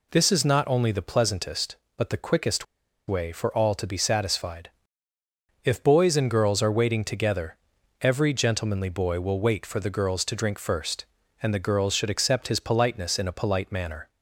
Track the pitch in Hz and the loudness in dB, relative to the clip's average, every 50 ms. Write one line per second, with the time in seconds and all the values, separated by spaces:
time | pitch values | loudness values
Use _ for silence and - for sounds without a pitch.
0 | _ _ - 165 165 - 208 151 - 147 139 143 143 - 131 123 120 113 101 98 | _ _ 2 2 4 4 2 2 4 4 4 4 2 2 2 2 2 2 2 0
1 | - - - 127 117 101 107 87 - - 76 - - - - _ _ _ _ - | -4 0 2 2 2 2 0 -4 -6 -6 -6 -6 -6 -6 -8 _ _ _ _ -4
2 | 117 - - - - - - 165 - 110 - - - _ _ _ _ _ _ _ | -2 -2 -2 -6 -2 -2 -2 0 0 -2 -2 -4 -6 _ _ _ _ _ _ _
3 | _ - 101 90 85 85 85 - - 110 - 113 110 107 101 - - 92 98 90 | _ -2 -2 -2 -2 -4 -6 -4 -4 -2 2 2 2 2 2 -2 -4 -6 -4 -2
4 | - - 113 107 101 92 - - - 87 85 85 82 - _ _ _ _ _ _ | 0 0 0 0 0 -2 -4 -4 -4 -10 -10 -12 -18 -20 _ _ _ _ _ _
5 | _ _ _ _ _ _ _ _ _ _ _ _ _ 139 113 - _ 147 143 165 | _ _ _ _ _ _ _ _ _ _ _ _ _ -2 -2 2 _ 6 6 6
6 | 185 180 147 147 135 123 110 110 107 101 104 98 110 110 107 117 117 117 113 110 | 6 4 2 2 0 2 2 2 2 2 2 2 2 2 2 2 2 2 0 -2
7 | 104 - - 98 107 104 101 92 82 80 - _ _ _ _ _ _ _ _ _ | -2 -4 -4 -2 0 0 0 -2 -4 -8 -12 _ _ _ _ _ _ _ _ _
8 | - 131 127 131 151 151 139 - - 117 110 - - 107 104 95 95 92 85 98 | 0 0 2 2 0 0 2 2 0 0 0 0 -2 -2 -2 -2 -2 -4 -2 -2
9 | 92 87 85 90 90 95 98 95 98 117 110 90 - - - 110 90 104 95 104 | 0 0 0 0 0 -2 -2 2 2 0 0 0 -4 -6 -6 -4 -4 -2 -2 0
10 | 98 92 92 87 - - 117 98 110 104 101 - - - 95 80 - - - - | 0 0 0 -2 -4 -4 -4 -2 -2 -2 -2 -4 -4 -4 -2 -2 -2 -6 -8 -8
11 | - _ _ _ _ _ _ _ - 110 104 98 90 - 104 101 98 98 98 - | -12 _ _ _ _ _ _ _ -4 -2 -2 -2 0 0 0 2 2 0 0 -2
12 | - 104 98 - - - 131 123 - - 117 - _ - 117 113 120 123 117 - | -2 -2 -2 -2 2 0 0 0 0 -4 -4 -4 _ 0 2 2 2 2 0 -4
13 | 90 85 - - 95 92 87 - - 104 98 95 95 _ 104 92 90 82 78 78 | -6 -4 -2 -2 -2 -4 -4 -2 -2 0 0 -2 -2 _ -6 -4 -4 -6 -8 -10
14 | - _ _ _ | -14 _ _ _